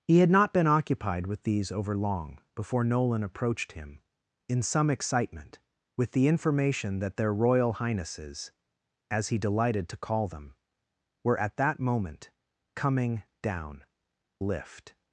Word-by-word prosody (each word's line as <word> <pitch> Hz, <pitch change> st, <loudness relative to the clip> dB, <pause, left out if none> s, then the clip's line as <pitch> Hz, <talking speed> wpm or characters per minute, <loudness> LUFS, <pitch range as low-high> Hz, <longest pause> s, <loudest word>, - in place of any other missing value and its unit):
He 170 Hz, +1 st, +9 dB
had 180 Hz, -1 st, +8 dB
not 200 Hz, +3 st, +6 dB
been 180 Hz, -4 st, +5 dB
occupied 130 Hz, -, +1 dB
with 105 Hz, +1 st, -6 dB
these 105 Hz, -4 st, -1 dB
over 105 Hz, +2 st, -3 dB
long 100 Hz, -7 st, -3 dB, 0.2 s
before 120 Hz, +3 st, -1 dB
Nolan 120 Hz, -2 st, +2 dB
approached 115 Hz, +4 st, -3 dB
him, 75 Hz, -2 st, -15 dB, 0.5 s
in 125 Hz, 0 st, +1 dB
some 150 Hz, +7 st, +2 dB
excitement, 120 Hz, -, -2 dB, 0.4 s
with 125 Hz, -4 st, -1 dB
the 130 Hz, +1 st, +4 dB
information 140 Hz, -, +1 dB
that 100 Hz, -1 st, -5 dB
their 110 Hz, -2 st, +1 dB
Royal 120 Hz, +2 st, +4 dB
Highnesses 85 Hz, -10 st, -5 dB, 0.6 s
as 105 Hz, -1 st, -1 dB
he 115 Hz, -, 0 dB
delighted 105 Hz, -2 st, 0 dB
to -, -, -10 dB
call 110 Hz, -1 st, -2 dB
them 75 Hz, -4 st, -15 dB, 0.7 s
were 120 Hz, 0 st, +2 dB
at 105 Hz, -1 st, -3 dB
that 140 Hz, +2 st, +1 dB
moment 120 Hz, -11 st, -3 dB, 0.5 s
"coming 125 Hz, -6 st, 0 dB, 0.2 s
down 75 Hz, -9 st, -6 dB, 0.5 s
lift." 95 Hz, -8 st, -7 dB
110 Hz, 145 wpm, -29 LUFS, 95-125 Hz, 0.7 s, He